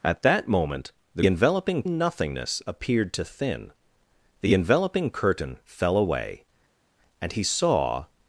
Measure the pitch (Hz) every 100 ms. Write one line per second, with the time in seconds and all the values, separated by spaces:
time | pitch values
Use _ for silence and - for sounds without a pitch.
0 | 76 85 131 196 - 98 76 67 - _
1 | _ - 95 87 123 190 190 175 143 165
2 | 170 - 78 65 62 - - - - 117
3 | 95 - 85 - 139 64 50 _ _ _
4 | _ _ _ _ - 95 87 143 185 190
5 | 151 - 101 90 69 64 _ - 90 98
6 | 98 67 53 50 _ _ _ _ _ _
7 | _ _ 87 - 95 - 170 104 64 62
8 | 76 _